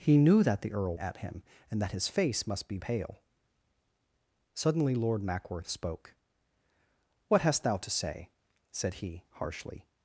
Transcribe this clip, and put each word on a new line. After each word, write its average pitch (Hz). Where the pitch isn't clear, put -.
He 147
knew 165
that 113
the 104
Earl 95
at -
him, 98
and 107
that 98
his 92
face 160
must 101
be 98
pale. 104
Suddenly 156
Lord 113
Mackworth 90
spoke. -
"What 202
hast 160
thou 107
to -
say?" -
said -
he, 87
harshly. -